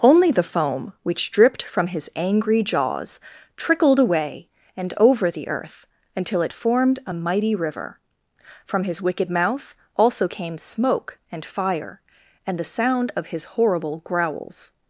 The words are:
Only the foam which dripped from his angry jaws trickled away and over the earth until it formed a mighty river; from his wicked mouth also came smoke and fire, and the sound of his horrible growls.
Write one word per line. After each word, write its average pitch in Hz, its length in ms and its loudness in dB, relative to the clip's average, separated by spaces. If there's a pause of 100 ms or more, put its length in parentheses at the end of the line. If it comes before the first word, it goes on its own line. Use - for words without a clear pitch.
Only 330 280 8
the 180 120 2
foam 147 600 -4
which - 280 -4
dripped 240 320 4
from 175 260 -2
his 175 280 -6
angry 208 460 0
jaws 131 580 -4 (380)
trickled 311 400 4
away 165 500 0 (260)
and 180 220 -6
over 214 340 4
the 160 180 -10
earth - 380 -8 (300)
until 185 240 -2
it - 140 -2
formed 254 520 0
a 180 60 -6
mighty 185 460 -2
river; 156 420 -6 (680)
from 190 200 -2
his 185 180 -4
wicked 185 260 0
mouth 175 460 -2 (220)
also 214 320 2
came 170 300 -8
smoke - 600 -2 (140)
and 160 140 -10
fire, 185 560 -6 (440)
and 175 140 -4
the 170 120 -2
sound 247 440 0
of 165 120 -4
his - 280 -8
horrible 165 460 0
growls. - 720 -4 (180)